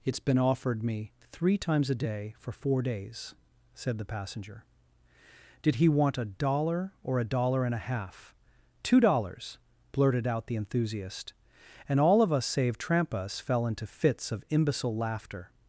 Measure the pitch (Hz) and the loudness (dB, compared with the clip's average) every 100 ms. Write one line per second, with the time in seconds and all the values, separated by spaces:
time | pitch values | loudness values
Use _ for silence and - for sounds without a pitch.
0 | - - - 127 127 135 131 113 113 110 | -4 -2 2 4 4 2 -2 -2 -4 -4
1 | 107 _ - - 175 202 - 151 135 127 | -8 _ -20 -2 0 0 0 0 0 -2
2 | 117 107 107 - - - 139 131 123 107 | -4 -4 -8 -10 -12 -6 -2 0 0 -4
3 | 101 113 - - _ _ _ - 131 110 | -8 -12 -16 -18 _ _ _ -8 -6 -6
4 | 104 107 98 113 98 107 _ _ _ _ | -6 -8 -8 -10 -12 -16 _ _ _ _
5 | _ _ - - - _ 156 113 165 147 | _ _ -20 -20 -20 _ 0 4 4 6
6 | 143 131 110 95 139 143 160 170 190 _ | 2 0 -6 -4 -2 0 0 -2 -4 _
7 | - 127 113 131 127 131 123 117 113 123 | -2 0 0 0 0 0 0 -2 -4 -6
8 | 95 - - _ _ _ _ _ - 254 | -6 -14 -20 _ _ _ _ _ 4 6
9 | 220 135 92 90 - - _ _ _ 135 | 6 4 -2 -10 -16 -18 _ _ _ 2
10 | 139 123 120 113 - 110 104 123 110 107 | 4 4 0 -4 -4 -4 -2 -2 -2 -4
11 | 92 - - _ _ _ - - - 139 | -8 -12 -16 _ _ _ -20 -20 -2 2
12 | 156 214 208 143 - - 123 113 - 170 | 6 6 4 2 0 0 0 -2 0 0
13 | 165 104 95 - - 120 117 107 110 - | 2 -4 -6 -10 -2 -2 0 -4 -8 2
14 | 151 117 - 104 - 151 147 - 127 110 | 2 2 -6 -8 0 2 2 0 -4 -2
15 | 113 110 - 95 85 _ | -4 -4 -8 -14 -14 _